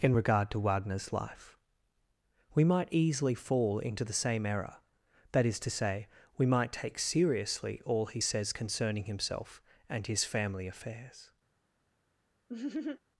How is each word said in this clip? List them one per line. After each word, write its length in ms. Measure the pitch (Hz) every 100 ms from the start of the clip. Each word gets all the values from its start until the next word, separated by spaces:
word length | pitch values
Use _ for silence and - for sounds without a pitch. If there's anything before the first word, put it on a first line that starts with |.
In 140 | 139
regard 360 | 117 110 107 101
to 80 | 107
Wagner's 520 | 101 98 98 98 -
life 460 | 104 110 - - _ _ _ _ _ _ _ _ _ _
we 100 | 151
might 240 | 165 180 175
easily 440 | 165 160 139 135
fall 460 | 120 - 127 113 104
into 260 | 120 104 113
the 140 | -
same 260 | 123 113 104
error, 320 | 104 - - _ _ _ _ _
that 140 | 139 117
is 140 | 107
to 100 | -
say, 380 | - 107 98 104 - - -
we 80 | 127
might 260 | 127 120
take 260 | - 113 -
seriously 840 | - 160 175 110 104 - 107 -
all 220 | - 113 107
he 160 | 117
says 340 | - 107 104
concerning 540 | - 110 - 110 107
himself 580 | 101 98 - - - - _ _ _
and 200 | 113 101
his 160 | 107
family 420 | - 113 104 95 92
affairs. 680 | - 120 113 127 - - _ _ _ _ _ _ _ _ _ _ _ _ 233 269 262 302 262 _